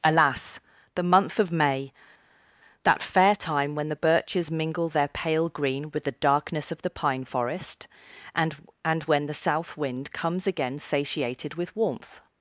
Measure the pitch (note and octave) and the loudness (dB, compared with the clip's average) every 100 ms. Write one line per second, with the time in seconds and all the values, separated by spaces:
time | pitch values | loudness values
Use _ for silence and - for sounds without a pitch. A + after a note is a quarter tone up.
0 | D#3 D#3+ D3 A#2+ - - _ _ _ - | 4 6 4 2 -2 -4 _ _ _ -2
1 | F3 F#3 F#3 - F#3 E3 D3 C3+ C3+ _ | 6 4 4 0 0 2 2 2 -6 _
2 | - - _ _ _ _ _ _ - - | -20 -20 _ _ _ _ _ _ 2 2
3 | - F#3+ F#3+ G3+ E3+ D3 C#3+ D3+ D3+ D3+ | 2 4 4 4 0 0 0 -2 -4 0
4 | D#3+ E3 - F#3 D#3 D#3+ D#3+ D#3+ E3 D3+ | 2 2 0 -4 -2 -2 -2 -2 0 0
5 | C#3+ - E3 D#3 E3 - C#3 C3+ D3+ D#3 | 0 -2 -2 0 -2 -2 -2 -2 -4 -4
6 | - B2+ C#3+ C#3+ - D#3+ - E3 F3+ - | -4 0 2 2 0 -6 -4 -6 -6 -2
7 | D3 C3 C3 B2+ A#2+ F3 - - - - | -2 -2 -4 -2 -2 -4 -8 -10 -12 -20
8 | - - - - D#3+ D3 - _ D#3+ D#3+ | -20 -20 -8 -2 -2 -4 -18 _ -2 -2
9 | D3+ D3 D3 D3 F3 D#3 E3 - C#3 B2+ | 2 0 2 -2 0 -2 -4 -6 -4 -4
10 | C#3 - E3+ F3+ F#3+ F3 B2+ C#3 - D3 | -8 -4 -2 -2 -2 -2 -4 -4 -2 -2
11 | C#3+ - B2 B2+ D3 D#3 F3 G#3+ G#3+ A#2+ | -2 -2 -4 -4 -8 -6 -6 -2 -2 -2
12 | - - _ _ | -12 -20 _ _